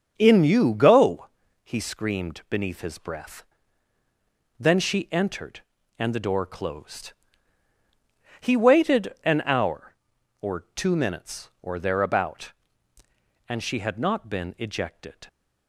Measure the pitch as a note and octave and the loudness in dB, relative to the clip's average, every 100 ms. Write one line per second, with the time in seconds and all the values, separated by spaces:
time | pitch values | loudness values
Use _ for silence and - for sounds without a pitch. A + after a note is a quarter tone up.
0 | _ _ A3 A3 D3 A3+ D#3 G#2+ C#3+ B3 | _ _ 6 8 6 4 2 6 8 8
1 | D#3+ E2 - _ _ _ _ A#2 - - | 6 0 -16 _ _ _ _ -8 -8 -6
2 | G#2+ G2 F2 D2+ _ G#2 G2 E2+ F2 - | -4 -4 -6 -10 _ -6 -6 -8 -12 -12
3 | - D#2+ - - _ _ _ _ _ _ | -12 -12 -14 -20 _ _ _ _ _ _
4 | _ _ _ _ _ _ C3 F#3 - G3+ | _ _ _ _ _ _ 2 2 0 -6
5 | - E3+ G3 - D2 - _ _ _ _ | -4 -4 -4 -6 -16 -18 _ _ _ _
6 | A#2 A#2 G2+ F#2+ F2+ - F2+ D2+ - - | -4 -4 -2 -4 -4 -8 -10 -10 -16 -20
7 | - _ _ _ _ _ _ _ _ _ | -20 _ _ _ _ _ _ _ _ _
8 | _ _ _ - - B3 A#3+ D#4 D#4+ C4 | _ _ _ -10 -2 4 6 6 4 0
9 | F#3+ - D#3 D3+ - C3 G2 D2+ - _ | 0 -4 0 0 0 0 0 -4 -14 _
10 | _ _ _ _ G#2 F2 _ - F#3+ E3+ | _ _ _ _ -8 -8 _ -6 -2 -2
11 | A#2 E2+ - - - _ F#2 F2+ F#2+ F#2+ | -2 -4 -14 -18 -20 _ -10 -6 -2 0
12 | G2 G2 F2 - - _ _ _ _ _ | 0 0 -2 -10 -20 _ _ _ _ _
13 | _ _ _ _ _ A#2 - A#2+ G#2+ G2+ | _ _ _ _ _ -8 -6 -6 -6 -4
14 | E3 A3 A2 G2 F2 - A2+ G#2 F2 _ | -4 -4 -6 -6 -6 -8 -8 -6 -8 _
15 | D#2+ _ - _ _ _ | -20 _ -20 _ _ _